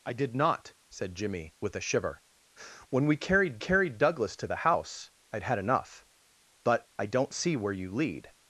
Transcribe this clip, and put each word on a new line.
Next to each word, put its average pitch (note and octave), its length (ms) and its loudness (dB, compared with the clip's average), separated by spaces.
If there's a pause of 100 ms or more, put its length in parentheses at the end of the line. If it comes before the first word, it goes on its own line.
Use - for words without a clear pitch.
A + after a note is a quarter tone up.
"I - 100 -6
did A#2+ 220 -2
not," D3 380 0 (160)
said F#2+ 240 -8
Jimmy F2+ 480 -6
with G2+ 140 -4
a - 60 -4
shiver. F#2 420 -2 (680)
"When C3 160 2
we D3+ 120 4
carried F3+ 420 2
carried F3 420 2
Douglas C#3+ 380 2
to - 100 -6
the F2+ 100 -2
house - 540 0 (220)
I'd G#2+ 100 -6
had A2 160 0
enough. G2+ 480 -2 (580)
But A#2 240 2 (100)
I G#2 80 -2
don't B2 280 0
see E3+ 220 0
where G2+ 160 -2
you F#2 180 -6
lead." A2 420 -4 (160)